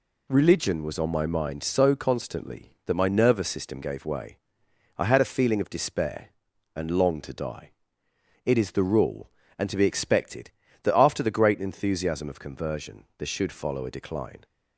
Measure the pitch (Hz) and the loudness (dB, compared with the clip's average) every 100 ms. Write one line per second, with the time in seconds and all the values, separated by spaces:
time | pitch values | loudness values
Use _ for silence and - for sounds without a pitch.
0 | _ _ _ 131 160 180 - 82 78 78 | _ _ _ 4 6 4 4 -2 -4 -2
1 | 80 80 78 82 73 71 - - 135 139 | -2 0 0 -2 -2 -6 -4 2 4 2
2 | - 123 - 78 - 58 - _ - 87 | 0 -2 -4 -10 -8 -14 -16 _ -4 0
3 | 95 101 117 107 87 73 - 65 71 69 | 2 4 4 4 -2 -8 -10 -8 -6 -6
4 | 80 71 55 62 _ _ _ _ _ - | -6 -6 -8 -18 _ _ _ _ _ -4
5 | 95 135 127 - 120 107 92 85 - - | 2 4 2 0 0 0 -4 -6 -6 -4
6 | 80 - - _ _ _ _ - 80 87 | -6 -6 -16 _ _ _ _ -10 -2 2
7 | 90 78 69 64 67 69 73 _ _ _ | 2 2 -10 -8 -8 -10 -18 _ _ _
8 | _ _ _ _ - 123 101 - 92 110 | _ _ _ _ 0 2 2 0 2 4
9 | 73 53 - _ _ - 101 98 98 - | 2 -2 -16 _ _ -6 -4 2 2 2
10 | - 107 - - - _ _ _ 107 87 | 0 0 0 -16 -16 _ _ _ 0 6
11 | 143 - 113 104 110 92 95 - 101 92 | 4 4 -4 4 2 2 -4 -4 -2 0
12 | 90 76 76 67 71 67 78 76 - 52 | -2 -4 -8 -10 -14 -8 -6 -6 -8 -18
13 | _ _ 73 - 92 - 73 69 65 67 | _ _ -10 -4 -4 -4 -6 -6 -6 -10
14 | - 76 62 - _ _ _ | -8 -8 -8 -14 _ _ _